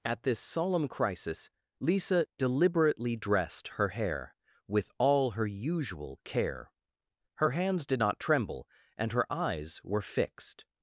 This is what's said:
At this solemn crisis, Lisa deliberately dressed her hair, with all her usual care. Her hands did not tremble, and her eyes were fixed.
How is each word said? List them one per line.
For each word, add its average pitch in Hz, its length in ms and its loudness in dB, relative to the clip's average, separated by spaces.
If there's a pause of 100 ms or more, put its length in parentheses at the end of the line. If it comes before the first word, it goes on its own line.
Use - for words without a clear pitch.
At 117 200 -2
this 120 160 2
solemn 170 480 0
crisis, 98 600 -2 (300)
Lisa 180 460 2 (120)
deliberately 143 760 2
dressed 101 540 0
her 104 200 0
hair, 87 460 -4 (320)
with 101 300 0
all 135 340 4
her 107 140 0
usual 101 800 -4
care. 73 480 -2 (640)
Her 156 160 0
hands 180 340 0
did 127 160 0
not 107 200 2
tremble, 92 500 0 (280)
and 113 160 -4
her 120 180 2
eyes 98 520 -4
were 101 180 -2
fixed. - 640 -4 (180)